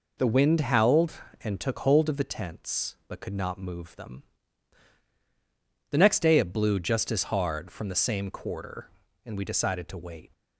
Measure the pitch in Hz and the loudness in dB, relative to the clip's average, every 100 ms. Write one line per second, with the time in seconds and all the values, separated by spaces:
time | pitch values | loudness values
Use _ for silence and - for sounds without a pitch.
0 | _ _ 123 120 143 165 123 123 113 151 | _ _ 2 4 4 2 2 4 6 6
1 | 170 - - - 113 98 - - 139 147 | 2 -4 -20 -10 -6 -4 -4 -2 4 4
2 | 156 139 131 - 90 82 - - - _ | 4 -2 -4 -4 -8 -8 -8 -8 -8 _
3 | _ 95 - 98 92 90 92 87 85 - | _ -10 -6 -4 -4 -4 -8 -8 -10 -14
4 | 101 127 _ _ _ _ _ _ _ _ | -14 -16 _ _ _ _ _ _ _ _
5 | _ _ _ _ _ _ _ _ _ 143 | _ _ _ _ _ _ _ _ _ 4
6 | 202 - 160 156 92 107 107 101 90 113 | 4 6 4 4 4 0 2 2 0 -2
7 | - 113 - 101 90 78 87 - 104 92 | -2 -4 -2 -2 -2 -4 -8 -10 -6 -2
8 | - 101 98 - 101 82 82 - - _ | -2 -2 -4 -6 -8 -8 -8 -14 -16 _
9 | _ _ 117 98 101 - 110 90 82 90 | _ _ -10 -6 -4 -2 -2 -4 -8 -10
10 | 85 82 53 _ _ | -10 -14 -16 _ _